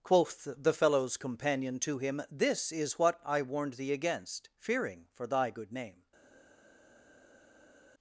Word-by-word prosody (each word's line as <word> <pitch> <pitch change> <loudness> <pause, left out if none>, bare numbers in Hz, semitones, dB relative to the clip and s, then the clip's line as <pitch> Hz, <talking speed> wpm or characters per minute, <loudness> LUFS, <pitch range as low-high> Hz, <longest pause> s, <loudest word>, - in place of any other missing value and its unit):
Quoth 180 -5 +4
the 155 +3 +4
fellow's 140 -6 +4
companion 130 0 -2
to 145 0 0
him, 135 +2 -2
'This 150 +1 +1
is 150 -4 -2
what 170 0 +5
I 145 -1 +1
warned 140 0 -3
thee 135 +3 -4
against, 170 - -2
fearing 95 - -2
for 120 - -8
thy 130 -1 +2
good 110 0 -12
name.' 105 -8 -10
140 Hz, 135 wpm, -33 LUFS, 125-150 Hz, -, what